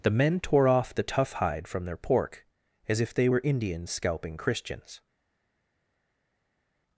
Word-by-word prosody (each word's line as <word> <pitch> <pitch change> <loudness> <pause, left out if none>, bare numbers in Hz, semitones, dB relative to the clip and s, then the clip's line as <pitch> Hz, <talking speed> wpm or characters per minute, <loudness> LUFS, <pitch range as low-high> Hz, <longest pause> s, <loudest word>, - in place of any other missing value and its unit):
The 110 - +4
men 145 - +3
tore 140 -6 +4
off 130 0 +3
the - - 0
tough 135 0 -1
hide 80 +1 -3
from 95 -2 -6
their 85 -2 -7
pork, - - -1 0.4
as 110 +1 0
if 115 -1 -1
they 125 0 +3
were 125 0 +3
Indians 105 - -2
scalping 80 -2 -4
Christians. - - -5
115 Hz, 145 wpm, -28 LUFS, 85-130 Hz, 0.4 s, The